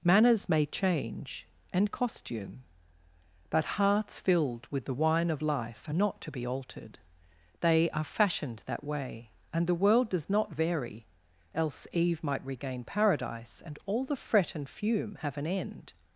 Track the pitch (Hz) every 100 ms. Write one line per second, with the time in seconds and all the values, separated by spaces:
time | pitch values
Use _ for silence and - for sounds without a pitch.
0 | 175 190 240 220 - 156 147 - 190 165
1 | 117 131 131 - - _ _ 180 202 -
2 | 247 - - 113 95 120 - - _ _
3 | _ _ _ - _ 160 - - 202 202
4 | - - - 175 143 120 - 139 123 127
5 | 160 160 170 147 151 143 113 - - 160
6 | 208 - - 127 120 131 127 - 117 -
7 | _ _ _ _ _ _ 170 160 165 156
8 | 151 - 202 - 135 110 - 127 147 147
9 | 131 117 117 _ _ 165 170 170 196 233
10 | 233 175 - 202 214 147 160 170 123 110
11 | - _ _ _ _ - 160 - - 170
12 | 175 165 151 135 131 131 135 127 120 202
13 | 214 139 120 117 117 - - 147 - 220
14 | 262 277 - 208 175 156 143 - 208 220
15 | 113 - 147 143 151 190 139 - 139 -
16 | _